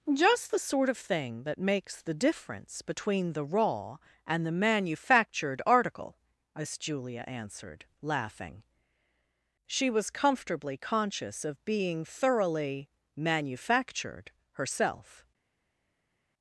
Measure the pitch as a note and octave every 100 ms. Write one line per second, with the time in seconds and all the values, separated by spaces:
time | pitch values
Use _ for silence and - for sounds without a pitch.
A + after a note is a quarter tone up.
0 | - C#4 F#4 A#4+ - G4 - C#4 C4 B3
1 | - E3+ B2+ A2+ C#3+ - F#3+ G3+ - -
2 | - D#3 B3+ - - G2+ - - - -
3 | - G3 F3 D3+ C#3+ G3 G#3+ A2+ G2 C3+
4 | - _ - E3 E3 E3+ G#3+ G#3+ F#3 D#3
5 | - B3 - - D3 C3 - B3 G3+ -
6 | - - _ _ _ - D3+ - - C#3+
7 | B2 A#2 - B2 G#2+ - G2 D2+ - _
8 | D3 C#3+ A2 - F2 G2+ _ _ _ _
9 | _ _ _ _ _ _ - - C4 A3
10 | G3 - C#4+ C4 - D#3+ C#3+ C3+ - A3
11 | G#3 - G#2+ - D#3 C#3+ - G#3+ F#3 E3
12 | D#3 - C4 A#3+ F#3 D#3 D3 C#3 C#3 _
13 | _ - D#3+ D#3+ C#3+ B2+ - A#3+ B3+ -
14 | G#2+ C2 - _ _ - C3 - G3 -
15 | - - _ _ _ _ _ _ _ _
16 | _ _ _ _